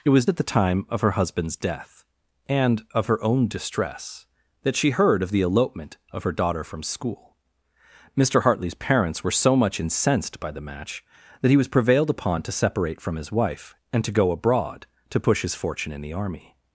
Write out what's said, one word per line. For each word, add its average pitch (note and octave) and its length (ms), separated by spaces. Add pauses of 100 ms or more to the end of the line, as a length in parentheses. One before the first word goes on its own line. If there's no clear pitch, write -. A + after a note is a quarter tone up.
It D3+ 60
was C3+ 180
at F3+ 80
the - 80
time F#2+ 440
of A2 140
her G#2 100
husband's F2 440
death, - 480 (440)
and B2+ 340 (120)
of A2 140
her A2 160
own A#2+ 240
distress, - 800 (360)
that C3 140
she D3 160
heard B2 300
of F#2 100
the G2+ 100
elopement F#2 560 (140)
of - 120
her F2+ 80
daughter E2+ 300
from D#2 200
school. - 540 (800)
Mister C3 260
Hartley's F#2 340
parents G2 480
were F2+ 80
so C3 240
much A2 240
incensed G2+ 580
by D2+ 140
the D2 80
match, C#2+ 440 (380)
that B2+ 80
he C#3 80
was C3 100
prevailed C3 420
upon F2 320
to G2 100
separate F2 500
from E2+ 140
his D2+ 140
wife, G#2 440 (160)
and A2+ 140
to A2+ 60
go G2+ 200
abroad, A2+ 540 (240)
to A#2+ 100
push G#2+ 220
his F2+ 140
fortune D#2+ 380
in C#2+ 100
the D2 100
army. G2 420 (200)